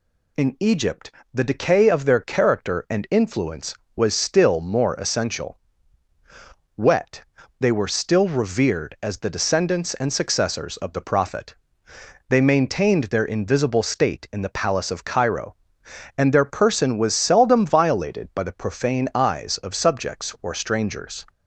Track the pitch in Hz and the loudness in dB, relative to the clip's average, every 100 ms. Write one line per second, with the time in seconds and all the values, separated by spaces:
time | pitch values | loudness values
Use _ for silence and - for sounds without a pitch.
0 | _ _ _ - 135 - 208 185 107 - | _ _ _ -2 -2 0 0 2 0 -4
1 | - - _ 117 123 139 - 190 220 160 | -16 -20 _ -4 -2 -2 2 4 4 4
2 | 139 123 - - 202 120 - 90 - 110 | 4 2 2 0 2 2 -2 -4 -2 -4
3 | - 214 220 113 80 78 - - _ - | 0 0 0 -2 -6 -8 -12 -14 _ 0
4 | 113 - - 196 151 82 85 110 110 67 | 0 0 2 4 4 2 -2 0 0 -2
5 | 98 120 117 - - - _ _ _ _ | -4 -2 -2 -4 -10 -14 _ _ _ _
6 | _ _ _ - - - _ - 120 156 | _ _ _ -20 -20 -20 _ 0 2 2
7 | - - _ _ - _ 127 107 95 - | -4 -18 _ _ -20 _ 0 2 -2 -4
8 | - 175 196 139 101 92 135 87 73 - | 2 2 2 0 -2 0 0 0 -6 -8
9 | 110 95 104 90 - 160 175 180 170 - | -8 -6 -6 -4 0 0 0 -2 -4 -6
10 | 139 - - - 92 - 76 - 90 87 | -4 -4 -2 0 -2 -4 -10 -8 -8 -8
11 | - 98 87 - - - _ _ _ - | -2 -2 -2 -8 -14 -20 _ _ _ -20
12 | - - _ 127 135 139 131 - 202 185 | -20 -20 _ 2 4 2 0 0 2 2
13 | 110 113 110 110 101 139 143 113 - - | 0 -2 -2 -4 0 0 2 0 -2 -2
14 | 117 73 - 104 95 - 107 95 - 87 | -2 -2 -10 -8 -6 -4 -2 -2 -4 -8
15 | - 127 120 87 - _ _ _ - - | -4 0 0 -2 -8 _ _ _ -20 -20
16 | - - 139 139 139 - 214 - 135 107 | -12 0 4 4 2 2 2 2 0 2
17 | 110 - - 190 240 247 185 156 165 110 | 0 0 2 4 6 4 4 4 4 0
18 | 76 - 58 - 90 - 104 - 123 127 | -4 -8 -8 -6 -6 -6 -8 -4 -2 -2
19 | 131 123 127 78 - - 95 - 170 131 | -2 0 0 -2 -8 -8 -8 0 0 0
20 | - - - - 90 82 - 110 107 - | -8 -8 -12 -10 -8 -8 -2 -2 -2 -4
21 | - - - _ | -12 -16 -16 _